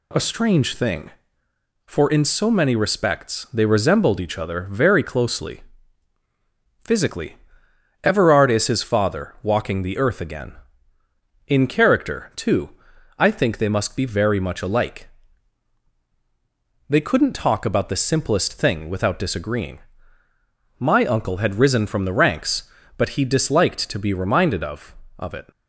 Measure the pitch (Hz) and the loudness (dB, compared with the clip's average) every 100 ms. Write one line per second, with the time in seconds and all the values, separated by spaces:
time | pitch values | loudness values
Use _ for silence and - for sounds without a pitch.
0 | _ 160 - - 226 175 120 - 120 78 | _ -4 -4 -2 2 2 2 -2 -4 -4
1 | - _ _ _ _ _ _ _ _ - | -10 _ _ _ _ _ _ _ _ 0
2 | 147 151 147 - 214 214 143 113 104 - | 2 2 0 -2 0 2 2 0 -2 -2
3 | 101 80 - - - 110 110 107 120 214 | -4 -4 -8 -14 -6 0 2 4 4 4
4 | 170 98 87 - 82 87 95 101 165 190 | 2 0 -4 -8 -6 -6 -6 0 2 2
5 | - 127 120 - 80 62 - - _ _ | 0 -2 -2 -4 -10 -12 -20 -20 _ _
6 | _ _ _ _ _ _ _ _ - 226 | _ _ _ _ _ _ _ _ -2 0
7 | 143 87 78 - _ - _ _ _ _ | 0 -4 -12 -14 _ -20 _ _ _ _
8 | - 202 170 143 135 113 - 113 - 113 | 0 4 6 6 6 4 2 -2 0 0
9 | 95 73 71 - 104 107 - 95 92 101 | 0 -4 -12 -8 0 0 0 -4 -4 -2
10 | 131 - 80 76 67 - - _ _ _ | -2 -2 -10 -10 -14 -18 -20 _ _ _
11 | _ _ _ _ _ 139 131 - 226 117 | _ _ _ _ _ 2 2 2 4 4
12 | - 69 - - - 123 71 - - - | 0 -10 -12 -6 -2 0 -2 -16 -20 -20
13 | _ - 180 214 123 104 107 104 - - | _ 0 0 2 -2 0 0 0 -2 -4
14 | 131 104 107 104 92 87 92 117 78 - | -2 0 2 0 -2 -6 -4 -2 -4 -8
15 | - - _ _ _ _ _ _ _ _ | -20 -20 _ _ _ _ _ _ _ _
16 | _ _ _ _ _ _ _ _ _ 147 | _ _ _ _ _ _ _ _ _ 0
17 | - 262 269 - 143 107 113 101 - - | 2 2 2 2 0 0 2 0 0 -4
18 | - 156 147 101 - - 147 80 78 92 | -2 -2 0 -2 -2 0 -2 -2 -8 -2
19 | 104 87 92 95 104 120 73 65 - - | -2 -2 -6 -6 -6 -6 -6 -12 -20 -20
20 | - _ _ _ _ _ _ _ 131 214 | -20 _ _ _ _ _ _ _ 0 2
21 | 233 113 - 92 107 98 139 127 104 107 | 2 -2 -2 -2 -2 4 4 4 0 -2
22 | 95 101 160 80 - - - _ _ - | -2 2 2 2 -6 -8 -10 _ _ -4
23 | 143 - 131 131 - 147 156 - - 101 | -2 0 0 0 2 2 2 -2 -8 -4
24 | 104 92 92 139 180 95 78 73 - - | -4 -2 0 2 2 0 -6 -10 -16 -20
25 | - - 90 - - _ | -20 -14 -12 -12 -16 _